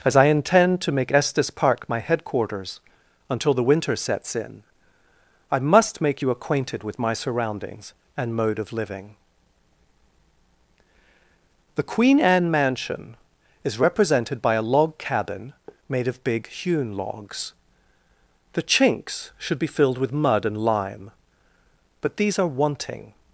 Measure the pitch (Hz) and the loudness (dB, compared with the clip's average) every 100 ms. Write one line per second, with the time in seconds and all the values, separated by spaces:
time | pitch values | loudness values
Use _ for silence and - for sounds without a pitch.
0 | 135 131 143 151 - 185 180 180 175 139 | 4 6 6 4 4 4 4 2 0 -2
1 | 127 139 143 - 135 - 143 120 - 117 | 2 2 2 -2 -4 2 2 2 -2 -6
2 | - 165 - 131 107 101 92 - _ _ | -2 -2 0 -2 -2 -6 -10 -16 _ _
3 | _ _ _ 123 156 127 120 156 156 110 | _ _ _ -2 0 2 2 2 0 -4
4 | - 101 - 117 110 110 _ _ _ _ | -2 -4 -4 -8 -8 -14 _ _ _ _
5 | _ _ _ _ _ 135 139 202 214 - | _ _ _ _ _ -2 4 4 4 -2
6 | 151 139 131 120 - 143 131 113 107 101 | -2 0 -2 -4 -2 -2 -2 -6 -8 -4
7 | 113 110 135 120 113 104 101 110 - _ | -2 -2 -4 -2 -2 -4 -10 -14 -20 _
8 | _ - 120 113 110 107 101 113 104 98 | _ -8 -4 0 0 -2 -6 -6 -6 -8
9 | 101 107 _ _ _ _ _ _ _ _ | -12 -20 _ _ _ _ _ _ _ _
10 | _ _ _ _ _ _ _ _ _ _ | _ _ _ _ _ _ _ _ _ _
11 | _ _ _ _ _ _ _ - - - | _ _ _ _ _ _ _ -6 -2 2
12 | 247 277 185 185 170 156 135 127 - - | 6 6 6 4 2 2 2 -2 -6 -10
13 | - 117 _ _ _ _ 139 113 165 196 | -10 -20 _ _ _ _ -6 0 0 2
14 | 180 139 117 127 123 110 110 135 160 - | 2 2 0 -2 0 0 2 2 2 -2
15 | - 123 95 92 120 - - _ _ 131 | -4 -4 -4 -10 -12 -18 -20 _ _ -2
16 | 123 123 - 117 - - 180 165 120 98 | -2 -4 -4 -4 -6 -8 -2 -2 -2 -6
17 | 98 107 104 - - _ _ _ _ _ | -8 -10 -12 -12 -14 _ _ _ _ _
18 | _ _ _ _ _ - - - 269 120 | _ _ _ _ _ -8 -2 2 2 2
19 | - - - _ - 143 120 - 139 123 | -8 -14 -16 _ -8 -4 -4 2 2 2
20 | 127 147 151 107 107 107 113 107 98 107 | -2 0 2 2 0 0 0 0 -2 -10
21 | 95 _ _ _ _ _ _ _ _ _ | -18 _ _ _ _ _ _ _ _ _
22 | - - 208 190 175 131 147 143 - 113 | -6 0 0 2 -2 2 0 0 -8 -10
23 | 107 _ _ | -14 _ _